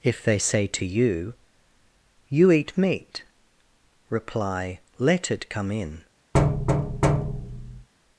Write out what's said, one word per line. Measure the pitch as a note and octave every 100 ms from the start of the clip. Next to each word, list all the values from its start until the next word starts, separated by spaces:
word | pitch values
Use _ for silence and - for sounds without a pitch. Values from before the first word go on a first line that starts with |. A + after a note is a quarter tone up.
If | C3 -
they | - G2+
say | - A2
to | G2+ -
you | F#2 G2+ B2 E2+ F#2+ - _ _ _ _ _ _ _ _ _
you: | C#3 F#3
Eat | D#3+ D3
meat | - F#3+ G#2 - - - _ _ _ _ _ _ _ _
Reply: | A2+ - A#2 G2 F#2 F#2 F2+ _ -
Let | C3+ F3+ -
it | A2 -
come | G#2+ G2
in. | A2 E2 D#2 _ _ _ - - - - D3 C#3+ - - - - - - - - - - _ _